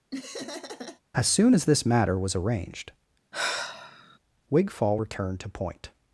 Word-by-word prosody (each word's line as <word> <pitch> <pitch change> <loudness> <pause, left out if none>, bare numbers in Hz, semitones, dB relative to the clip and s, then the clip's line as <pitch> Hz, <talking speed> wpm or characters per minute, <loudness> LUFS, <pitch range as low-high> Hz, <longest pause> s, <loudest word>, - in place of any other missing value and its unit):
As - - +2
soon 240 +6 +7
as 200 - +5
this 145 -3 +4
matter 115 -6 +3
was 95 0 -2
arranged, 110 +5 -4 1.6
Wigfall 140 - +1
returned 100 -4 -6
to 105 - -11
Point. 95 -4 -10
110 Hz, 110 wpm, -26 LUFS, 95-140 Hz, 1.6 s, soon